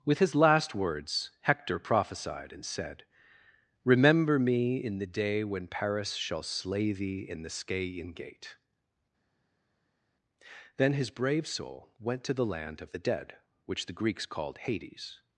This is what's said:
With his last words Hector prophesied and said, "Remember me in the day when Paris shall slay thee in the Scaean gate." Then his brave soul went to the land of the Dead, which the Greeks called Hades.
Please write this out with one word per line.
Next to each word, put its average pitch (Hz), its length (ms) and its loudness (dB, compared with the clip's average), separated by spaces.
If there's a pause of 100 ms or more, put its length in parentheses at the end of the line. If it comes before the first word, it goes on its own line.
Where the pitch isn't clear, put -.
With 147 140 2
his 175 160 4
last 156 400 6
words 80 560 -2 (120)
Hector - 360 2
prophesied 82 720 0
and 90 140 -14
said, - 380 -8 (800)
"Remember 147 560 8
me 123 440 2
in 104 140 -4
the 98 80 -2
day 104 380 -2
when 95 240 -4
Paris 104 480 -2
shall - 260 -4
slay 101 500 -2
thee 95 380 -4
in 82 140 -8
the 80 80 -10
Scaean 92 640 -6
gate." - 400 -14 (2250)
Then 139 160 4
his 135 160 0
brave 143 360 -2
soul - 440 -10 (100)
went 120 240 -4
to 139 100 -2
the 123 120 2
land 78 340 -6
of - 120 -12
the 92 60 -8
Dead, 87 380 -4 (300)
which - 180 -4
the 90 160 -12
Greeks 107 240 0
called - 360 -6
Hades. - 600 -8 (180)